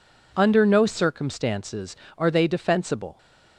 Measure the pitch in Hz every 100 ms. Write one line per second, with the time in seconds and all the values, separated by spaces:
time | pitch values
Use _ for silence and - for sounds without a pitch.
0 | _ _ _ - 208 220 214 202 220 -
1 | 170 - 143 - 127 101 - 107 95 -
2 | - - 165 160 165 175 - 175 180 123
3 | 92 - _ _ _